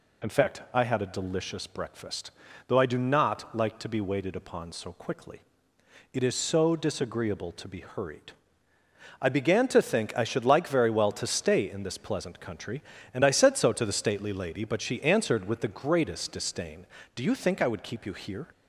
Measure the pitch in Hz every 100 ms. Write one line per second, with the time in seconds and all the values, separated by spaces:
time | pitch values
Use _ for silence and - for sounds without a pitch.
0 | _ _ 113 - 135 - - 123 120 113
1 | 98 98 92 92 - 95 - - 82 -
2 | 87 - - _ - - - 127 131 123
3 | 127 147 120 107 - 113 110 - 117 110
4 | 95 98 95 90 - 87 85 - 90 -
5 | - 165 - - _ _ _ _ _ -
6 | _ 131 123 - - 165 160 165 151 -
7 | 123 113 113 95 87 - 98 92 - -
8 | 87 76 - - _ _ _ _ _ _
9 | - - 135 135 135 202 254 247 - 123
10 | 107 - 113 135 117 151 170 135 117 107
11 | 104 - 120 - - 196 95 98 92 -
12 | - 95 87 - - 82 - 131 - -
13 | - 127 139 135 269 269 131 107 107 -
14 | 120 101 104 95 87 90 110 113 - 123
15 | 147 214 - 117 92 113 120 - 139 170
16 | 123 80 - 95 - - 85 78 - -
17 | - - 143 262 185 185 147 107 - 113
18 | 107 87 - 98 151 _